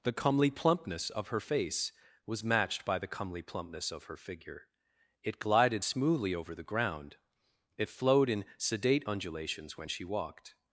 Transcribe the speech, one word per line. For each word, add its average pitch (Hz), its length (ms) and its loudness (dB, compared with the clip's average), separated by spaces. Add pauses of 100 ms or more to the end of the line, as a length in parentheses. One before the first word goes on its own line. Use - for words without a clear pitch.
The 123 100 0
comely 143 360 4
plumpness 139 600 2
of - 180 -4
her 113 120 -2
face - 520 -2 (340)
was 107 180 -6
matched 113 420 2
by 95 120 0
the 92 100 -6
comely 90 340 -6
plumpness 82 500 -8
of 80 140 -12
her 80 120 -10
figure; 82 500 -12 (560)
it - 160 -6
glided 110 460 4
smoothly 131 520 0
over 85 200 -6
the 85 80 -10
ground; 85 540 -4 (600)
it 107 100 0
flowed 135 400 4
in 104 160 -2 (140)
sedate 127 480 0
undulations 80 720 -6
when 80 100 -10
she - 180 -8
walked. 87 500 -8 (180)